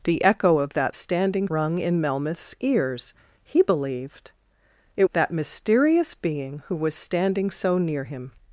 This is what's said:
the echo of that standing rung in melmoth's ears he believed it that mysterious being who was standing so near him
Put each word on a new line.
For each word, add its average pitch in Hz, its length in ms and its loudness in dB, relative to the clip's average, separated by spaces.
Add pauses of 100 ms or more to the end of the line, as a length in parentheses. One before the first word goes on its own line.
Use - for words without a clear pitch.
the 170 200 0
echo 180 340 4
of 143 160 -2
that 139 220 0
standing 190 580 -2
rung 160 300 0
in 175 220 0
melmoth's 147 600 -4
ears 147 520 -2 (320)
he - 160 2
believed 139 680 -2 (680)
it 196 180 4
that 165 180 2
mysterious 269 840 2
being 147 520 -6
who 185 100 -4
was 156 180 -2
standing 190 560 -2
so 185 280 0
near 151 260 -2
him 127 300 -12 (180)